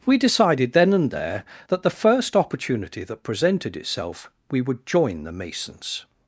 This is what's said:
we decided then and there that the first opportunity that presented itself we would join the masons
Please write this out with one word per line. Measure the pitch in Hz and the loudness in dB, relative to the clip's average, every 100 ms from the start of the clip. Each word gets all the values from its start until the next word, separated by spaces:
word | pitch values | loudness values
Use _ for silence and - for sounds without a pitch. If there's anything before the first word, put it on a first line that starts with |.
we | - 269 | 2 4
decided | 262 - 196 139 123 | 4 4 4 4 4
then | 170 175 | 4 6
and | 196 143 | 4 2
there | 78 80 101 - - - | -2 -4 -6 -10 -20 -6
that | - | -2
the | 180 | -2
first | - 214 254 233 202 | 2 2 2 2 0
opportunity | 165 139 - 117 90 - | 0 -6 -4 -4 -4 -12
that | 90 110 | -12 -10
presented | - 104 170 190 110 82 | -6 0 0 0 -4 -8
itself | - - 87 90 - _ _ | -8 -8 -8 -10 -18 _ _
we | 135 | -4
would | 127 120 - | -2 -6 0
join | 175 139 80 | 0 0 -4
the | 78 | -10
masons | 90 87 - - - - - - _ | -10 -10 -10 -12 -12 -12 -12 -14 _